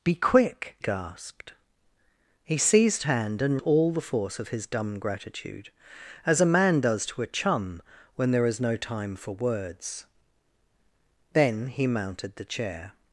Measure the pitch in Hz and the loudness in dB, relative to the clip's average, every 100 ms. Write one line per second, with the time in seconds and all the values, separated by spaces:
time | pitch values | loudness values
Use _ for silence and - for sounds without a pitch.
0 | - 175 - 254 220 - - _ - 98 | 0 2 6 6 4 -2 -14 _ -4 -4
1 | 87 90 - _ - - _ _ _ _ | -6 -12 -16 _ -20 -20 _ _ _ _
2 | _ _ _ _ - 156 - 214 226 - | _ _ _ _ -4 0 6 6 6 2
3 | 143 123 107 107 139 135 - 151 165 165 | 0 0 0 0 0 0 4 4 4 0
4 | - 120 98 - 110 113 - 117 107 101 | -2 -2 -2 -6 -8 -8 -4 -4 -4 -4
5 | 104 98 - - - 101 - _ - - | -4 -6 -8 -12 -12 -12 -16 _ -20 -20
6 | - - - 160 175 175 190 160 123 107 | -18 -6 0 4 6 6 6 4 2 0
7 | - - 117 - 202 147 92 85 _ - | -4 -6 -6 -2 0 0 -2 -10 _ -20
8 | - - 127 123 120 113 120 117 - 113 | -16 -4 0 2 2 0 -2 -2 -6 -6
9 | 101 95 - 98 123 110 92 82 - - | -6 -8 -10 -4 -4 -4 -6 -10 -12 -12
10 | - _ _ _ _ _ _ _ _ _ | -18 _ _ _ _ _ _ _ _ _
11 | _ _ _ 160 139 110 127 131 131 117 | _ _ _ 2 2 2 -6 -2 0 0
12 | 98 90 98 - 101 - 110 82 92 _ | -4 -8 -12 -12 -10 -6 -6 -8 -14 _
13 | _ | _